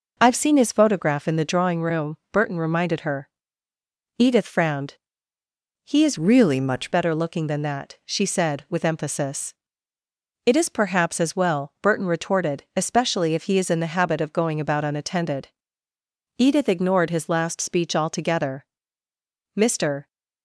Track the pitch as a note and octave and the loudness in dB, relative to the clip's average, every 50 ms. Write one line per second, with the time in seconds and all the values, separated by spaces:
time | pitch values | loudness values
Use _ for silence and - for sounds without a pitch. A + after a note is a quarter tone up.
0 | _ _ _ _ A3+ B3 A#3+ - - D4+ D4+ C#4 B3 - - - G#3+ G#3+ G#3+ E3+ | _ _ _ _ 2 4 4 2 0 2 4 4 4 2 4 2 4 4 2 0
1 | - D#3 C#3+ D3 - E3+ D#3+ D#3+ D3+ - - F3+ F3+ F#3 E3+ E3 E3 E3 E3 E3 | 0 -2 -2 -2 -2 -2 -2 -2 -2 0 0 0 0 0 -2 -2 -2 -2 -2 -2
2 | D3 D3+ D#3 _ _ _ - G3 G#3+ - F#3 E3+ D#3+ D#3+ E3 E3+ F3+ E3+ E3 D3+ | -4 -6 -8 _ _ _ 0 0 0 0 -2 -4 -2 -2 0 0 0 -2 -2 -2
3 | - D#3 C#3+ C#3 C#3 _ _ _ _ _ _ _ _ _ _ _ _ _ _ _ | -2 -4 -4 -4 -8 _ _ _ _ _ _ _ _ _ _ _ _ _ _ _
4 | _ _ _ - A#3+ C4 B3 A3 - - - F#3+ E3+ D#3+ D3 C#3 C#3 C#3+ - _ | _ _ _ 2 2 4 4 2 0 2 -2 0 0 0 -2 -4 -6 -8 -12 _
5 | _ _ _ _ _ _ _ _ _ _ _ _ _ _ _ _ _ - - D4 | _ _ _ _ _ _ _ _ _ _ _ _ _ _ _ _ _ 0 2 2
6 | D#4 D4+ A#3+ - D#3 F#3 A#3+ C4 A#3 E3 C3+ C3 C3+ C3 B2+ B2+ - - - F3 | 2 2 0 0 2 6 6 8 6 6 4 0 0 -2 -2 -4 -4 -2 -2 0
7 | F3 E3+ D#3+ D#3 E3 E3 - E3+ D#3 D3+ D3+ C#3+ D3 D3 C#3+ C#3 C#3+ _ - _ | 0 0 0 -2 -2 -4 -4 -6 -4 -4 -4 -4 -4 -6 -6 -8 -10 _ -20 _
8 | _ - - - G3+ F#3+ - - F3 D#3 C#3+ C#3 - _ F3 D#3+ - E3 E3 - | _ -10 -2 -2 -2 -2 0 0 0 0 -2 -4 -6 _ -6 -2 -2 -2 -2 -2
9 | D#3 C#3+ - - D3 C3+ C#3+ - - - _ _ _ _ _ _ _ _ _ _ | -4 -6 -4 -4 -4 -4 -6 -8 -10 -12 _ _ _ _ _ _ _ _ _ _
10 | _ _ _ _ _ _ _ _ _ A#3+ A#3+ D#4 E4+ - _ - G#3+ F#3 F#3 F#3 | _ _ _ _ _ _ _ _ _ 2 2 2 0 0 _ -2 -2 0 2 0
11 | E3+ E3 - - E3+ D#3+ - F#3 F3+ F3 D#3 C#3+ C#3 - _ _ - G3 G#3+ - | 0 0 0 -2 -2 -2 0 0 0 0 0 -2 -4 -8 _ _ 0 0 0 2
12 | G3 F3+ E3+ D#3+ - - G3 F#3+ F3 D3+ C#3 - _ _ _ F#3+ - - - A#3 | 0 -2 -2 -2 -2 -2 -2 0 0 -2 -4 -6 _ _ _ -4 -4 0 0 0
13 | B3+ - - G3+ E3+ D#3+ D#3+ D#3+ - - F#3+ F#3+ F3+ - F3 E3 E3 E3 D#3 F#3 | 0 2 -2 0 0 0 0 -2 -2 0 0 0 0 0 -2 -2 -2 -4 -2 -2
14 | F3+ E3 E3 D3+ D#3 D3 - F3 E3 E3 D#3 D3+ D3 D#3+ D3+ D3+ D3+ D3 D3 D3 | 0 0 0 -2 -2 -2 -2 -2 -2 -2 -2 -4 -2 -2 -2 -2 -2 -2 -4 -6
15 | D3 - - F3+ E3+ D#3+ C#3+ C3+ - _ _ _ _ _ _ _ _ _ _ _ | -8 -4 -4 -4 -2 -2 -6 -8 -8 _ _ _ _ _ _ _ _ _ _ _
16 | _ _ _ _ _ _ _ - A#3+ C#4 C#4 D4+ C4+ - F#3+ F3 F#3 F#3 F#3+ F#3 | _ _ _ _ _ _ _ 2 2 4 4 2 2 0 0 0 0 2 2 2
17 | E3+ D#3+ E3 E3 - - E3+ E3 E3 E3 - - - - - F3 E3+ - - E3 | 2 2 0 -4 -2 -2 -2 -2 -2 -4 -4 -8 -8 -2 -2 -2 -2 0 -2 -2
18 | D#3 D#3+ - - D#3 F3+ E3 E3 D#3 C3+ C3 C#3 _ _ _ _ _ _ _ _ | -2 -2 -4 -4 -4 -2 -2 -2 -2 -4 -6 -10 _ _ _ _ _ _ _ _
19 | _ _ _ _ _ _ _ _ _ _ _ G3 G#3+ A#3+ - - F3 D3+ C#3+ C#3 | _ _ _ _ _ _ _ _ _ _ _ 0 0 0 2 -2 -2 -2 -2 -6
20 | C#3+ _ _ _ _ _ _ _ | -10 _ _ _ _ _ _ _